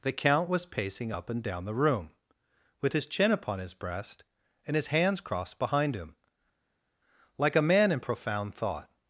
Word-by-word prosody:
The 135 - 0
count 145 +6 +3
was 180 -1 0
pacing 110 - -5
up - - -7
and 120 0 -4
down 90 -3 -5
the 105 - -5
room 125 - +2 0.7
with 140 +1 0
his 150 -3 +1
chin 195 +8 +3
upon 105 - -1
his 90 -1 -10
breast - - -8 0.4
and 150 +1 -2
his 155 - +1
hands 175 +5 +3
crossed 90 0 -6
behind 145 -1 +1
him, 80 -2 -10 1.2
like 145 +2 +2
a 160 - +7
man 190 +6 +6
in 160 - +1
profound 105 -4 -4
thought. - - -5
140 Hz, 180 wpm, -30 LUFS, 105-155 Hz, 1.2 s, a